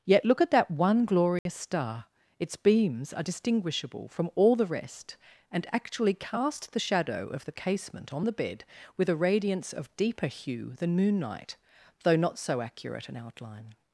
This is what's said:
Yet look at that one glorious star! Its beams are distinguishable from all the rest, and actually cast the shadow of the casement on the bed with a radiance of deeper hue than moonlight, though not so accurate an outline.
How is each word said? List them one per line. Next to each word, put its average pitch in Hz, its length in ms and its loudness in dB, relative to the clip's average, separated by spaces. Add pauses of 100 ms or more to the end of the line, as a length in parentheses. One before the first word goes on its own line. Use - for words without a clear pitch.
Yet 190 200 6
look 247 160 4
at 339 100 4
that 247 200 4
one 190 340 4
glorious 175 480 2
star! 117 520 -4 (340)
Its - 160 -6
beams 185 580 4
are - 80 -6
distinguishable 170 880 -4
from 170 280 -4
all 214 200 8
the 226 100 0
rest, - 520 -10 (340)
and 175 220 -4
actually 226 400 0
cast - 580 -6
the - 80 -4
shadow 143 520 -2
of - 180 -8
the 151 60 -10
casement - 600 -6
on 160 140 -2
the 233 80 0
bed 107 320 -6 (320)
with 180 120 2
a 170 80 2
radiance 190 560 0
of - 220 -12
deeper 214 320 -2
hue 120 520 -8
than 175 180 0
moonlight, 185 600 -2 (460)
though 165 140 6
not 165 220 0
so 131 220 -2
accurate 117 460 -10
an 135 80 -14
outline. 113 600 -14 (180)